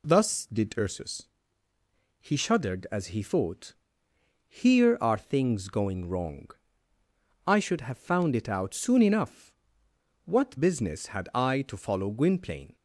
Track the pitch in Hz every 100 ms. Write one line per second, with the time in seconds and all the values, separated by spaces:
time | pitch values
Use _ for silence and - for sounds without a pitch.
0 | 147 180 214 - - 113 107 - 101 -
1 | - - - _ _ _ _ _ _ _
2 | _ _ - 143 - 226 113 92 - 104
3 | 98 104 101 180 87 92 - _ _ _
4 | _ _ _ _ _ - 247 247 240 233
5 | 117 107 - 139 127 107 95 107 101 92
6 | 87 92 85 71 - - _ _ _ _
7 | _ _ _ _ - 208 - 170 120 120
8 | - 175 170 120 - 95 95 - - 254
9 | 208 214 131 - - _ _ _ _ _
10 | _ _ - - 180 127 170 160 98 73
11 | - 101 90 120 127 135 139 - - 98
12 | 98 110 160 185 - 73 69 _